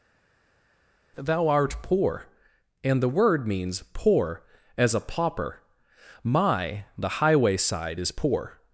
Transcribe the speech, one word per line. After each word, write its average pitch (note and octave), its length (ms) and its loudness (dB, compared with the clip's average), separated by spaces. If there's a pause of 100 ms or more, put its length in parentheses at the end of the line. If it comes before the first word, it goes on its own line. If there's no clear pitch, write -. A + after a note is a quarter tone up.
(1160)
Thou D#3+ 300 -2
art C#3+ 340 0
poor," - 440 -2 (580)
and C3+ 180 2
the B2+ 60 2
word D#3 400 2
means F#2 360 -4 (100)
poor A2 500 2 (340)
as A#2 160 2
a G#2+ 80 0
pauper - 600 -4 (640)
my A#2 640 0 (100)
the - 260 -4
highway C#3 320 4
side E2 460 -4
is F2+ 120 -4
poor. - 500 -4 (140)